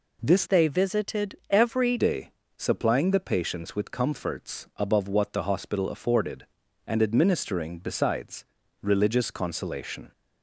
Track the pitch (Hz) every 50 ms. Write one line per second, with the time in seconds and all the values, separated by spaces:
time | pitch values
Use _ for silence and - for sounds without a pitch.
0 | _ _ _ _ 113 120 175 196 - - 196 180 160 156 139 180 196 185 - 208
1 | 202 - - 208 208 196 - _ _ _ 202 202 240 233 - 254 254 240 247 226
2 | - 87 73 67 67 - _ _ _ _ _ - - - 110 - - 113 117 131
3 | 160 190 185 190 _ - 113 92 85 - - 85 85 - - 104 104 - - -
4 | 123 147 143 - - 82 71 62 _ - - - - _ _ - 104 98 107 104
5 | 98 101 98 104 104 _ - 98 82 95 98 92 - _ 104 98 95 - - -
6 | - 123 120 113 90 73 67 65 - _ _ _ _ _ _ _ _ - 113 110
7 | 110 104 107 123 165 202 185 - - - 98 87 80 80 87 85 92 95 - -
8 | 147 120 87 65 60 - - - - _ _ _ _ _ _ _ - 101 101 98
9 | 104 104 113 123 120 - _ - 95 87 82 - - 87 76 69 65 - - -
10 | 62 - _ _ _ _ _ _